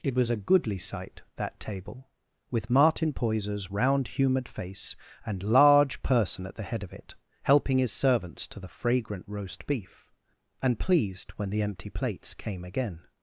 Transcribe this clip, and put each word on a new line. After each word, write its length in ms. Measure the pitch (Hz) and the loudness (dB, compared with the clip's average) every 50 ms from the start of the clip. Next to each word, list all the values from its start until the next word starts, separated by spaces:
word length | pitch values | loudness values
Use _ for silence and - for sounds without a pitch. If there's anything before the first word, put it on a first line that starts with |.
| - | -2
It 120 | 135 120 | 0 2
was 160 | 127 123 107 | 2 2 2
a 40 | 120 | 0
goodly 440 | 107 98 - 190 180 - 110 101 95 | -2 2 4 4 4 4 0 -2 -2
sight, 420 | - - - 92 95 - _ - - _ _ | -2 -4 -4 -6 -8 -10 _ -20 -20 _ _
that 240 | - 107 - _ _ | -6 -6 -6 _ _
table, 500 | - - 101 95 98 - - 127 135 _ _ _ _ _ _ _ _ _ | -6 -6 -6 -6 -8 -10 -12 -12 -16 _ _ _ _ _ _ _ _ _
with 220 | - 113 - - | -4 -4 0 2
Martin 420 | 120 131 147 160 - - 165 156 127 | 4 4 4 4 2 0 -2 -2 0
Poyser's 580 | - 123 113 110 110 101 104 104 101 95 87 | 0 -2 0 0 0 -2 -2 -4 -4 -6 -4
round 400 | 98 98 117 135 139 139 135 - | -2 0 0 2 2 0 -2 -2
humoured 380 | - - 135 131 131 131 127 | 0 0 2 2 2 0 -4
face 480 | - - - 92 92 98 - - - - - - - - - - | -6 -8 -8 -8 -8 -4 -2 -2 -2 -2 -2 -12 -20 -20 -10 -6
and 180 | 113 101 90 95 | -6 -4 -2 0
large 600 | 104 113 131 147 147 143 143 143 139 - - - | 4 6 8 8 8 8 6 4 2 -2 -4 0
person 420 | - 131 120 104 - - - 92 | 2 2 2 2 0 -4 -6 -6
at 100 | 95 - | -8 -8
the 80 | - 101 | -8 -6
head 200 | - 117 104 98 | -4 -4 -6 -6
of 100 | 90 - | -8 -10
it 220 | - _ - - - _ _ _ _ - | -14 _ -16 -20 -20 _ _ _ _ 2
helping 360 | - 139 143 - - 131 131 | 4 4 4 4 2 2 2
his 120 | 127 117 | 2 0
servants 540 | - - - 135 127 110 90 87 78 - - | 0 2 2 4 4 2 0 -6 -8 -8 -10
to 140 | - - 104 | -8 -8 -12
the 80 | 92 | -12
fragrant 580 | - - - - 120 123 127 113 - 104 90 - | -12 -14 -4 0 0 0 0 0 -4 -10 -10 -8
roast 380 | - 104 104 101 92 - - - | -8 -6 -6 -6 -8 -10 -12 -4
beef 460 | - 143 120 92 - - - _ _ _ _ _ _ _ _ _ _ _ _ | -4 -4 -4 -4 -12 -20 -20 _ _ _ _ _ _ _ _ _ _ _ _
and 180 | - 127 120 - | 0 0 0 2
pleased 520 | - - 185 160 110 98 92 - - - - | 2 4 4 4 2 0 -4 -8 -10 -10 -6
when 120 | - 104 98 | -6 -4 -2
the 140 | 101 107 104 | 0 0 0
empty 260 | 104 98 - - 101 | 0 -2 -6 -10 -6
plates 460 | _ - 135 120 98 - - - - | _ -2 -2 -2 -4 -4 -6 -8 -8
came 280 | - - 110 98 90 90 | -6 -6 -6 -6 -6 -8
again. 440 | 90 92 143 127 104 85 80 _ _ _ _ | -6 -4 -4 -4 -4 -6 -10 _ _ _ _